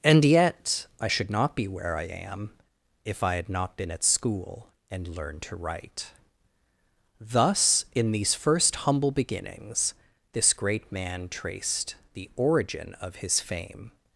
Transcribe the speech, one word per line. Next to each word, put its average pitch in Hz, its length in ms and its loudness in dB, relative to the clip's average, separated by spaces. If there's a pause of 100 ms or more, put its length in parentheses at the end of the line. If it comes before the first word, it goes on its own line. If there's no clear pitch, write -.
And 156 220 10
yet, 165 600 4 (120)
I 110 100 -4
should - 220 -2
not 110 260 0
be 104 120 -2
where 87 300 -4
I 80 60 -4
am, 95 480 -10 (520)
if - 180 -4
I 90 140 2
had 87 140 -4
not 92 260 -4
been 90 160 -6
at 82 120 -6
school 95 640 -2 (220)
and 92 180 -8
learned 78 360 -8
to - 140 -10
write." - 560 -8 (1080)
Thus, 117 760 4
in 113 180 4
these 104 220 2
first - 420 2
humble 139 340 2
beginnings 104 840 -4 (400)
this - 200 4
great 104 400 -2
man 90 360 -6
traced - 680 -6 (160)
the 95 240 -12
origin 127 640 0
of 92 160 -10
his - 240 -2
fame. 98 520 -10 (240)